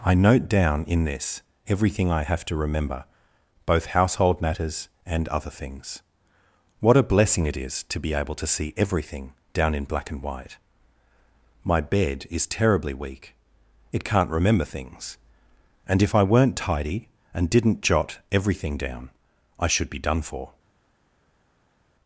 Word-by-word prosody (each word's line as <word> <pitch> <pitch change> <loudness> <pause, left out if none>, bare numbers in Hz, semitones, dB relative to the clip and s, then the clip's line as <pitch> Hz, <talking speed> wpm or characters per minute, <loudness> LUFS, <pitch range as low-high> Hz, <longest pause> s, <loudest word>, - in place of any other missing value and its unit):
I 90 0 +4
note 105 +7 +6
down 85 -7 +3
in 85 0 +1
this 70 -4 -4 0.2
everything 100 -2 +1
I 80 -2 0
have 85 +1 -3
to 85 - -4
remember, 75 -3 -3 0.6
both 85 0 +1
household 90 0 +3
matters 80 -1 -3 0.2
and 80 -1 -3
other 75 -2 -4
things. 65 -1 -11 0.8
What 120 +4 +7
a 135 - +7
blessing 100 -5 +4
it 75 - -3
is 65 0 -5
to - - -5
be 80 -2 -3
able 70 -2 -3
to - - -6
see 75 0 0
everything 75 -9 -3 0.2
down 80 -1 +1
in 70 - -4
black - - -5
and 70 -2 -9
white! 65 -3 -10 1.1
My 85 -2 +2
bed 75 -3 -1
is - - -1
terribly 100 -11 +1
weak, 65 -1 -13 0.6
it - - -3
can't - - +2
remember 90 +5 +3
things, 65 -1 -11 0.7
and 95 +1 +2
if 105 - +3
I 105 - +7
weren't 120 +6 +5
tidy 75 -4 -3 0.2
and 85 0 -1
didn't 115 +1 +3
jot - - +1
everything 95 -7 -1
down, 65 -1 -8 0.5
I - - +1
should - - +1
be - - -8
done 80 +1 -1
for. - - -10
80 Hz, 150 wpm, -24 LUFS, 75-95 Hz, 1.1 s, What